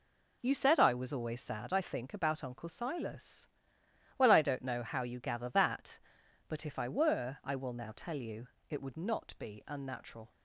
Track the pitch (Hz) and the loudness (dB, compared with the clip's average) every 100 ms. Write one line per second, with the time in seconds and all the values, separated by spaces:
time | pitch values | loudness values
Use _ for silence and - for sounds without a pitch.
0 | _ _ _ _ 247 277 - 330 160 123 | _ _ _ _ 0 4 6 8 6 6
1 | 127 135 117 120 - 107 117 190 - 127 | -2 -2 -2 -2 -4 -4 0 -2 0 -6
2 | 123 196 156 156 135 127 170 - 240 339 | -6 -2 -2 0 -6 -8 -4 -2 -2 -2
3 | 160 113 - - - _ _ _ _ _ | -6 -6 -8 -10 -12 _ _ _ _ _
4 | _ - 254 185 147 127 131 120 113 139 | _ 4 8 8 6 0 -2 -4 -2 -4
5 | 123 123 127 117 123 196 151 113 - - | -4 -4 -4 -4 0 2 2 0 -10 -16
6 | _ _ _ _ _ 151 147 - 123 190 | _ _ _ _ _ -6 -6 -4 -4 2
7 | 320 175 123 143 139 139 131 120 110 - | 2 2 -2 -6 -4 -4 -4 -6 -8 -8
8 | - 147 113 110 117 _ _ 147 135 156 | -6 -4 -4 -8 -10 _ _ -6 -4 -4
9 | 196 214 - - 117 104 - 143 135 127 | -2 -2 -4 -10 -10 -10 -8 -6 -6 -8
10 | - 117 110 _ | -12 -16 -16 _